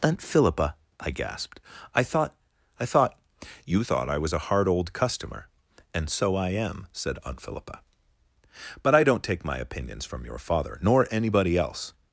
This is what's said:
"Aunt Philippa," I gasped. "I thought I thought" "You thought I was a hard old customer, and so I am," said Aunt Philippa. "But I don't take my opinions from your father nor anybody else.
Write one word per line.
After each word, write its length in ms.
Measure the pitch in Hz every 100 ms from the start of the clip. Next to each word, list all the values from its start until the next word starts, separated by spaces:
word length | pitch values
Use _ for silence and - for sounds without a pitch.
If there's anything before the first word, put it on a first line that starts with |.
"Aunt 180 | 151 175
Philippa," 540 | - 160 107 78 73 - _ _
I 120 | -
gasped. 480 | - 57 - - - - - -
"I 100 | -
thought 320 | 127 160 156 _ _ _ _ _
I 60 |
thought" 340 | 123 151 127 - _ _ - -
"You 180 | - 92
thought 280 | 117 64 64
I 80 | 73
was 160 | 78
a 60 | 80 -
hard 200 | 101 95
old 240 | 90 82
customer, 560 | - 127 - - - - _ _ _ _
and 160 | 85 78
so 260 | - 98
I 140 | 95 92
am," 380 | 101 107 - 95
said 260 | - - -
Aunt 160 | - 65
Philippa. 400 | - - - - _ _ _ _ _ _ _ - - -
"But 120 | 139
I 80 | 151
don't 200 | 147 120
take 220 | - 85
my 120 | 78 64
opinions 480 | 60 64 60 53
from 200 | - 60
your 140 | 60 60
father 400 | - 82 - -
nor 260 | 90 131 -
anybody 460 | 110 113 104 92 87
else. 360 | 65 - - _ _